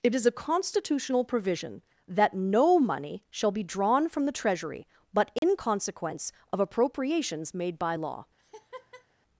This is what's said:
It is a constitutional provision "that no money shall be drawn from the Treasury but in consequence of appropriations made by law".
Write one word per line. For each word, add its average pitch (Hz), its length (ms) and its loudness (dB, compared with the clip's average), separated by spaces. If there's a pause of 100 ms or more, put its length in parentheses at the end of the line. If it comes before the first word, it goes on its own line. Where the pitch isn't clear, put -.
It 240 120 4
is 240 100 0
a 240 60 8
constitutional 294 920 -2
provision 180 600 -4 (240)
"that 180 260 2
no 214 460 4
money 160 500 -2
shall - 220 0
be 208 100 -4
drawn 214 480 0
from 285 160 -2
the 285 60 0
Treasury 170 560 -4 (260)
but 208 220 2
in 370 200 2
consequence - 760 -4 (200)
of 190 80 -2
appropriations 233 960 0
made 175 240 -4
by 165 180 -2
law". 156 320 -6 (1160)